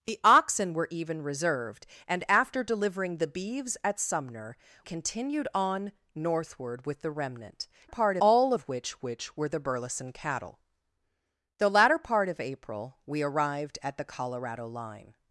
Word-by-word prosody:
The 220 -2 -5
oxen 215 - +8
were 165 0 -1
even 165 -1 -6
reserved, 140 -6 -2 0.2
and 180 0 -1
after 255 +5 +4
delivering 200 -6 -2
the 165 0 0
beeves 225 - -5
at 205 0 -1
Sumner 120 - -4 0.3
continued 245 - -4
on 195 +1 -1 0.2
northward 155 -7 -4
with 145 -1 -6
the 160 0 -5
remnant, 125 -8 -8 0.2
part 210 -5 +1
all 240 +5 +7
of 235 - 0
which 125 -3 -6
which 120 -3 -8
were 150 -1 -3
the 160 - -3
Burleson 130 -1 -5
cattle. - - -6 1.0
The 205 -1 +3
latter 210 +10 +8
part 215 - +1
of 170 -2 -6
April 120 -2 -9
we 150 +1 -2
arrived 145 0 -1
at 140 0 -6
the 150 - -6
Colorado 125 -2 -7
line. 110 -2 -12
160 Hz, 150 wpm, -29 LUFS, 130-205 Hz, 1.0 s, oxen